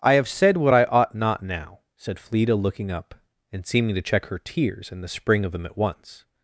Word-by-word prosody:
I 130 - +6
have 140 -3 +4
said 195 - +4
what 140 -5 +4
I 120 -1 +8
ought 120 0 +3
not 110 -1 -1
now," 90 -5 -9 0.2
said - - -9
Fleda 115 +1 0
looking 100 0 -3
up 85 -2 -9 0.4
and 95 -2 -10
seeming 115 -2 +1
to 95 - -2
check - - -1
her - - -8
tears - - -4
and 90 0 -12
the - - -10
spring 105 +2 0
of 90 - -5
them 85 -1 -8
at 85 - -15
once. 105 -2 -5
105 Hz, 235 wpm, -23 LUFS, 95-120 Hz, 0.4 s, I